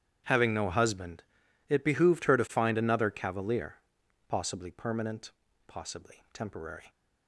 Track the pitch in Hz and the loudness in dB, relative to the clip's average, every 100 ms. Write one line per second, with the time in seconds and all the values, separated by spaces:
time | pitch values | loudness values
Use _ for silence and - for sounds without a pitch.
0 | _ _ - 127 120 107 101 90 113 95 | _ _ 0 2 4 2 0 2 2 0
1 | 87 82 _ _ _ _ _ 143 156 135 | -10 -14 _ _ _ _ _ 0 0 4
2 | 175 160 - 131 113 - 113 110 113 113 | 4 4 4 4 2 0 2 2 2 2
3 | 107 - 98 92 98 117 76 - _ _ | 0 -2 -6 -4 -4 -4 -4 -14 _ _
4 | _ _ _ 101 - 95 90 - 120 113 | _ _ _ -4 -4 -8 -10 -8 -4 -4
5 | 110 110 - _ _ _ - - 82 90 | -4 -8 -14 _ _ _ -14 -12 -12 -14
6 | - - _ - 107 87 80 78 - _ | -16 -20 _ -10 -8 -8 -10 -12 -18 _
7 | _ _ | _ _